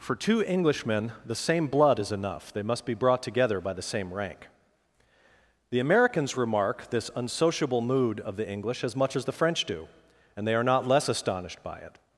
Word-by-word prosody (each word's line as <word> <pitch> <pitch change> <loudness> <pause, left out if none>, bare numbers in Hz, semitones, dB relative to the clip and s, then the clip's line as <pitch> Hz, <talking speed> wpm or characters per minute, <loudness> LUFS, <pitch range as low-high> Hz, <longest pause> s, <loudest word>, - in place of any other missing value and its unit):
For - - -3
two 215 0 +2
Englishmen 140 - 0 0.2
the 115 - -4
same 165 +7 +1
blood 140 -3 +5
is 100 0 -4
enough; 100 -3 -6
they 105 - -5
must 120 +5 -3
be 120 - -2
brought 125 +3 +3
together 125 -5 +1
by 95 0 -4
the 90 -1 -10
same 100 -6 -4
rank. 100 0 -8 1.2
The 125 - 0
Americans 175 - +4
remark 110 -5 -1
this 115 -2 -3
unsociable 125 +2 0
mood 120 -2 +1
of 110 -2 -9
the 110 0 -5
English 105 +6 -5
as 130 -1 -3
much 135 0 0
as 135 - -2
the 135 - -2
French 165 +2 +1
do, 80 - -7 0.5
and 105 +2 -6
they 110 - +2
are 115 - +3
not 130 0 +3
less 140 +3 +4
astonished 90 -6 -3
by - - -10
it. - - -18
120 Hz, 195 wpm, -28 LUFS, 105-140 Hz, 1.2 s, blood